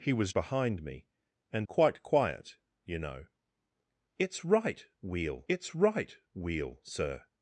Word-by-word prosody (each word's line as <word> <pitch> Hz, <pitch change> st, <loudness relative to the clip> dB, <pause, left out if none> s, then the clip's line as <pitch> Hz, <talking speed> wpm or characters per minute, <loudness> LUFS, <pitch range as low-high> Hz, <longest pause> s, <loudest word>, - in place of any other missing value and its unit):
He 140 Hz, -, +2 dB
was 105 Hz, -6 st, +1 dB
behind 120 Hz, -9 st, +1 dB
me, 65 Hz, -4 st, -11 dB, 0.5 s
and 110 Hz, -2 st, -2 dB
Quite -, -, +5 dB
quiet -, -, +2 dB, 0.3 s
you 85 Hz, -2 st, -4 dB
know, 70 Hz, -5 st, -8 dB, 0.9 s
'It's 185 Hz, -1 st, -1 dB
right 215 Hz, +6 st, +3 dB, 0.2 s
wheel 90 Hz, -4 st, -4 dB
it's 180 Hz, 0 st, -1 dB
right 210 Hz, +6 st, +3 dB, 0.2 s
wheel, 85 Hz, -8 st, -4 dB
sir.' -, -, -4 dB
105 Hz, 130 wpm, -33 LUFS, -, 0.9 s, Quite